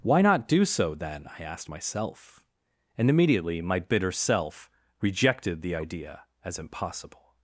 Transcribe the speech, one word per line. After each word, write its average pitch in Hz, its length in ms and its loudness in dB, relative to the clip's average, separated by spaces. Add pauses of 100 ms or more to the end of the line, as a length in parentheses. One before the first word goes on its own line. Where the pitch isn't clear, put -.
Why 147 200 4
not 196 260 4
do 180 180 4
so, 82 300 0
then, 76 320 -8 (100)
I 85 60 -12
asked 80 260 -12
myself; - 760 -10 (520)
and 120 120 4
immediately 101 520 4
my 92 180 0
bitter 92 320 2
self - 580 -2 (320)
rejected 101 600 0
the 87 140 -4
idea 80 460 -10 (220)
as 90 140 -10
impossible. - 760 -12 (100)